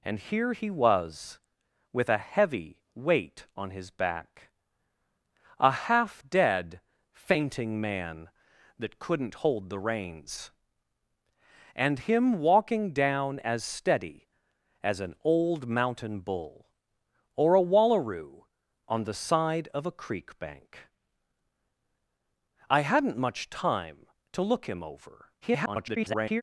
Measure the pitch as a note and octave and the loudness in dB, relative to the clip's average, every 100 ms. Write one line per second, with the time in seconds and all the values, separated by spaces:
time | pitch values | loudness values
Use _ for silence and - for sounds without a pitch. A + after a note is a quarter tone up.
0 | F#2+ G#2 - G#3+ B3 A#3 G#3+ F3 A#2 G2 | -4 -6 -4 -2 -2 -2 -6 4 6 6
1 | E2 D2+ - - _ _ _ _ _ B2 | 2 -10 -16 -18 _ _ _ _ _ -2
2 | A#2+ G#2+ - - G3+ A#2 D#2+ - _ A#2 | 2 0 0 2 2 0 -8 -18 _ -6
3 | C#3+ D#3 F2 - - - G2 F#2+ F#2 - | 0 0 0 -16 -16 -10 -8 -10 -14 -2
4 | F2+ E2+ - - - _ _ _ _ _ | -2 -2 -10 -20 -20 _ _ _ _ _
5 | _ _ _ _ _ - C3+ C3 - A#3+ | _ _ _ _ _ 2 4 4 2 2
6 | A3 - C3+ F#3 D3 F#2+ E2+ F2 _ _ | 2 -8 0 2 4 2 -4 -16 _ _
7 | _ _ - D#3+ D3 - A2+ G#2+ G#2+ G2 | _ _ -2 0 0 -4 -4 -2 -2 -4
8 | E2+ D#2+ E2 _ _ _ _ - A2 _ | -6 -10 -16 _ _ _ _ -10 -10 _
9 | - E3 A#2+ - D#3 A2+ F#2 G2 G#2 A2+ | -4 -2 -4 -2 0 0 -6 -6 -2 -4
10 | F2+ D#2+ - - - _ _ _ _ _ | -6 -12 -14 -14 -14 _ _ _ _ _
11 | _ _ _ _ _ - - - C#3 C#3 | _ _ _ _ _ -20 -18 -2 -2 -2
12 | - A3+ B3+ G#3 D3+ G3 G#3+ A3 G#3 C#3 | 0 2 4 2 6 4 4 -2 -2 0
13 | C#3 C#3 C#3 C#3 A#2 A#2 - - F#3+ C3+ | 0 0 -2 -4 -4 -4 -4 -4 0 0
14 | F2 C#2+ _ _ _ _ _ _ G2 F#2 | -2 -14 _ _ _ _ _ _ -2 -2
15 | F#2 - D3+ E3 E3+ E3 A#2+ A#2 B2 A#2+ | -6 -4 2 2 2 -2 -2 0 0 -2
16 | A2 G#2 F#2 F#2 D2+ - _ _ _ _ | -8 -8 -4 -4 -6 -14 _ _ _ _
17 | _ _ _ - D#3 F#3+ F3 G3+ A3+ A3 | _ _ _ 2 6 6 6 6 6 4
18 | A#2 E2+ D2 D2 _ _ _ _ - A2+ | 2 -6 -8 -18 _ _ _ _ -4 -2
19 | A2 G2+ - D#3+ D#3+ E3 D#3 C#3 E3 - | -2 -6 0 2 2 -2 -4 -6 -6 -10
20 | - F#2+ - - D#2 C#2 _ - - _ | -8 -8 -8 -14 -12 -12 _ -20 -20 _
21 | _ _ _ _ _ _ _ _ _ _ | _ _ _ _ _ _ _ _ _ _
22 | _ _ _ _ _ _ _ C#3+ C#3+ A#3 | _ _ _ _ _ _ _ 2 4 2
23 | F3 A2 B2+ - - - F3 G#2+ E2 C#2+ | 2 -2 -4 -4 -12 -2 0 0 -4 -14
24 | - _ _ - G3 A#3 - F2 D#2+ C#2+ | -20 _ _ -6 -2 -2 -2 -8 -10 -14
25 | - - - _ - D3 - - - A2 | -18 -20 -20 _ -2 -2 0 -4 -4 -4
26 | - A2 A2 A3 | -2 -2 0 -2